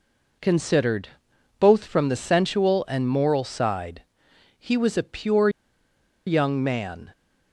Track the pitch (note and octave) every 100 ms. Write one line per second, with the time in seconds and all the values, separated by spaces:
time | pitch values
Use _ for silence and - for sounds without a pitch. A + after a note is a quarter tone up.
0 | _ _ _ _ G3 E3+ - D#3 A#2+ G#2+
1 | - - _ _ _ _ G3 G#3+ - E3+
2 | C#3+ B2 - F3 F#3 G3+ F#3+ F#3+ - C3+
3 | B2+ C3+ D3 C#3+ B2+ - A#2 F#2+ F2 E2+
4 | _ _ _ _ _ _ - A#3+ A#3 -
5 | E3 - G#3+ G#3+ G#3 - _ _ _ _
6 | _ _ - D#3+ C#3 C#3 C3 B2 G2 F2
7 | E2 _ _ _ _